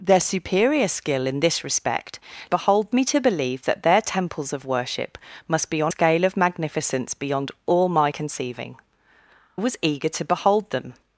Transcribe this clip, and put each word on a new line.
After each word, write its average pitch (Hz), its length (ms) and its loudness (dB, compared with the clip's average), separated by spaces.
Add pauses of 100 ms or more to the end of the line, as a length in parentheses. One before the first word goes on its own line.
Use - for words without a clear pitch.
Their 185 160 6
superior 202 680 0
skill 135 400 -2
in 139 140 -2
this 165 220 2
respect, - 560 -4 (280)
behold 202 460 2
me 254 140 2
to 285 160 2
believe 143 440 0
that - 180 -2
their 185 180 6
temples 170 500 -4
of 135 140 -6
worship 123 500 -4 (320)
must 160 220 0
be 160 100 -2
on 156 140 0
scale 165 360 4
of 190 120 0
magnificence 156 760 -2
beyond 139 380 -4 (160)
all 180 200 4
my 156 220 2
conceiving. 123 720 -8 (760)
was 233 260 -2
eager 151 280 0
to 160 160 -4
behold 202 460 0
them. 127 240 -6 (240)